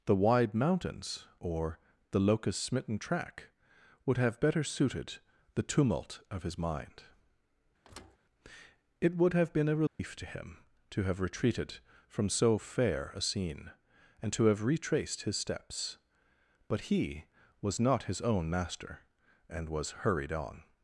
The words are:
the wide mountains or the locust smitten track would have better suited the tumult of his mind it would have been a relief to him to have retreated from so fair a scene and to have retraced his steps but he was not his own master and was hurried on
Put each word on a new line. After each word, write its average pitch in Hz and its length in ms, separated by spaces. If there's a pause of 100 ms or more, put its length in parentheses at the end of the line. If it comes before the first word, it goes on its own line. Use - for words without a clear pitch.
the 104 100
wide 110 400
mountains - 720 (120)
or 80 380 (320)
the 104 100
locust 104 440
smitten 123 340
track - 520 (540)
would 123 140
have 120 220
better 117 240
suited - 560 (340)
the 120 80
tumult - 680
of 95 100
his 82 160
mind 78 460 (2000)
it 175 160
would 175 160
have 170 220
been 151 160
a 156 60
relief - 400
to - 100
him - 360 (280)
to 104 140
have 92 180
retreated 90 560 (280)
from 104 220
so 113 300
fair 98 560
a 101 80
scene 87 480 (500)
and 110 120
to 113 140
have 107 180
retraced 139 580
his 104 140
steps - 600 (680)
but 107 160
he 80 440 (360)
was 101 160
not 117 320
his 92 100
own 92 300
master - 520 (460)
and 82 200
was 78 240
hurried 78 400
on 76 320 (200)